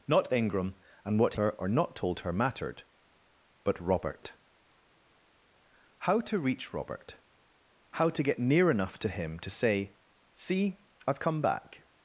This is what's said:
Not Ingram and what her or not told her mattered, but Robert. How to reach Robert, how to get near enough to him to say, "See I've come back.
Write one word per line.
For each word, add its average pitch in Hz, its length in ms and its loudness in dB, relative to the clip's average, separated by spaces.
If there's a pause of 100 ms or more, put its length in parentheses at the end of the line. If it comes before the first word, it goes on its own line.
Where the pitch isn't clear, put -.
Not 165 240 4
Ingram 98 440 0 (300)
and 107 140 2
what 113 160 4
her 104 180 2
or 92 160 -4
not 127 280 0
told 90 240 -2
her 87 120 -4
mattered, 90 500 -4 (800)
but 98 160 0
Robert. 85 560 -2 (1600)
How 208 220 0
to 220 180 -4
reach 131 340 -2
Robert, - 440 -8 (800)
how 165 140 2
to 160 140 0
get 135 160 2
near 151 320 4
enough 98 280 -2
to 110 100 -2
him 82 320 -4
to 95 100 -6
say, 101 460 0 (380)
"See 190 460 -2 (260)
I've 135 140 -2
come 156 200 0
back. - 440 -2 (200)